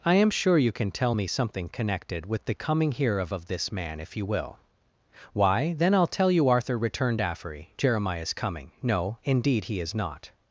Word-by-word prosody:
I 170 +1 +5
am 210 +2 +6
sure 185 -4 +4
you 125 -6 +4
can 105 -1 -2
tell 120 +4 0
me 105 -4 -1
something 100 -6 -2
connected 95 -6 -4
with 110 +2 -4
the 110 - -2
coming 155 +1 +1
here 115 -7 +1
of 95 -2 -4
of 85 -3 -6
this 90 +4 -3
man, 80 -5 -5
if 80 - -12
you 105 -3 -3
will.' 105 +1 -4 0.7
'Why, 105 - +3
then 170 +4 +3
I'll 185 -3 +6
tell 185 +1 +2
you, 165 -6 +5
Arthur,' 125 -1 +3
returned 115 +1 0
Affery 85 -4 -5
'Jeremiah's 100 -10 0
coming!' - - -6
'No, 95 +5 -1
indeed 130 -5 +2
he 95 -1 -4
is 85 +3 -5
not. 90 -10 -5
110 Hz, 200 wpm, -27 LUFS, 95-135 Hz, 0.7 s, am